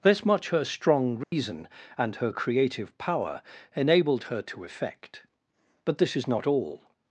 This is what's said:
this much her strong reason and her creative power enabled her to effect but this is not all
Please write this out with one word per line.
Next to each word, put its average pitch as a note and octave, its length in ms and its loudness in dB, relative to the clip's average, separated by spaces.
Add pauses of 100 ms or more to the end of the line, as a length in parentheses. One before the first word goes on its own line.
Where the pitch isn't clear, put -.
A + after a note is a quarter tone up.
this G3 220 4
much G#3 240 2
her D#3+ 160 0
strong B2+ 540 2
reason A#2+ 480 -6 (280)
and A2+ 200 -2
her A#2 160 -2
creative B2+ 680 -2
power G#2 460 -4 (320)
enabled D3 500 4
her A2+ 160 -4
to G2 220 -12
effect - 600 -10 (600)
but D#3+ 140 -2
this - 160 2
is C3 120 -2
not A#2+ 200 0
all B2 340 0 (300)